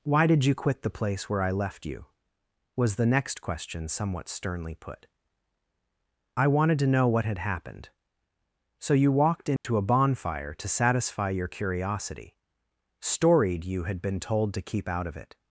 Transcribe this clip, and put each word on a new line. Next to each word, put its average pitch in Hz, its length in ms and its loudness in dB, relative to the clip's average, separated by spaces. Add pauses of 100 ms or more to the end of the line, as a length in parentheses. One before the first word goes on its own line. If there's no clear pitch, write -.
"Why 147 220 4
did 160 200 6
you 139 100 4
quit - 260 0
the 110 80 -2
place 101 400 -4
where 101 140 0
I 92 80 0
left 98 340 -4
you?" 65 220 -8 (680)
was 117 200 0
the 117 100 0
next 127 340 0
question, 82 480 -6
somewhat 95 420 -6
sternly 87 440 -8
put. - 320 -14 (1300)
"I 131 120 4
wanted 147 320 4
to 139 80 2
know 131 200 4
what 113 180 2
had 110 120 -2
happened." 87 520 -6 (880)
"So - 160 2
you 139 160 6
walked 147 360 2
into 127 300 0
a 101 60 4
bonfire 98 720 0
to - 120 -10
satisfy 120 600 0
your 92 180 -2
curiosity, 92 920 -6 (600)
storied 113 640 2
you 90 200 -4
had 87 180 -4
been 98 180 -2
told 107 360 -2
to 98 60 -4
keep - 280 -6
out 90 160 -4
of 80 100 -8
it? - 200 -14 (160)